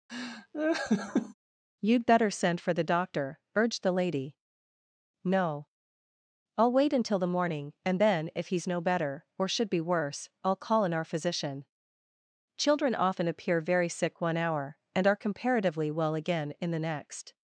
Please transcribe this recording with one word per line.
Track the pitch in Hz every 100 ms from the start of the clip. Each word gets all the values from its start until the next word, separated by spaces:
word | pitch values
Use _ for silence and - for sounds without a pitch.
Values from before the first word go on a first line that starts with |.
| _ 240 247 226 - 302 311 330 - 208 - - - - _ _ _ _
"You'd | 202 240 233
better | 233 214
send | - 185 170
for | -
the | 170
doctor," | 160 175 185 156 135 - _ 208
urged | 233 -
the | 190
lady. | 180 180 143 135 - _ _ _ _ _ _ _ _
"No. | 180 190 175 147 147 _ _ _ _ _ _ _ _ -
I'll | 240
wait | 254 294
until | 277 220 196
the | 180 180
morning, | 175 156 143 - 190
and | 185
then, | 214 175 160
if | - 170
he's | 180 185
no | 175
better, | 170 180 147 139 _ -
or | 190
should | - 226
be | 180
worse, | 160 175 143 - - _
I'll | 190 190
call | - 220 190
in |
our | 165
physician. | 160 165 175 170 151 139 - _ _ _ _ _ _ _ _ -
Children | 285 294 294 214
often | 185 185 170
appear | 160 - 165
very | 160 180 175
sick | - 165 _
one | 170 165
hour, | 170 156 139 - _ 190
and | 190
are | 208
comparatively | 214 190 247 247 190 156 151
well | 156 156 156
again | 156 170 147 -
in | 175
the | 160
next." | 160 151 - - - _ _